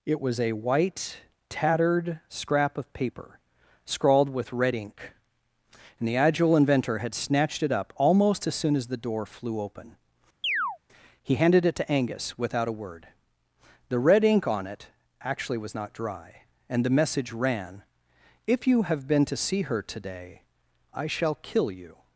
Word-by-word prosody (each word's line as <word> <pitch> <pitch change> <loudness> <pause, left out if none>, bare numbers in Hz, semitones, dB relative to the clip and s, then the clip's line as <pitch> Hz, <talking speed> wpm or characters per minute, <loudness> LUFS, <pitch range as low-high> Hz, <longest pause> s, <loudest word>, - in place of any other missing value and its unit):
It 155 0 -1
was 125 -2 -2
a 115 -2 0
white, 130 - -1 0.3
tattered 165 +1 +1
scrap 145 0 -1
of 145 - -8
paper 125 -4 -7 0.5
scrawled 140 - +4
with 125 -2 -6
red 125 0 +1
ink; 105 -2 -10 0.9
and 115 - -3
the 115 - -1
agile 160 +4 +5
inventor 140 -6 +4
had 120 -1 -6
snatched 145 +5 0
it 155 - +1
up 100 -7 -2
almost 195 +7 +4
as 160 - -1
soon 150 -3 +1
as 130 -4 -2
the 130 +1 -5
door 110 -3 -5
flew 110 +2 -7
open. 100 -1 -11 1.2
He 135 - +1
handed 175 +4 +5
it 170 - +2
to - - -4
Angus 130 -4 -2
without 120 -1 -2
a 110 -1 -6
word. 85 -6 -13 0.8
The 125 - 0
red 195 - +6
ink 215 -3 +4
on 105 -3 -1
it 100 +1 -12 0.4
actually 120 - -4
was 105 +1 -10
not 105 -2 -7
dry, 95 -7 -9 0.3
and 120 -1 +1
the 130 +2 +2
message 145 -5 0
ran, 105 -6 -3 0.6
"If 245 +3 +1
you 245 -3 +5
have 155 -7 -3
been 145 -2 +4
to - - -5
see 195 +1 0
her 115 - -3
today, 95 -4 -12 0.5
I 145 - -6
shall 155 0 -1
kill 115 - -2
you." 90 -3 -16
130 Hz, 165 wpm, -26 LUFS, 110-155 Hz, 1.2 s, red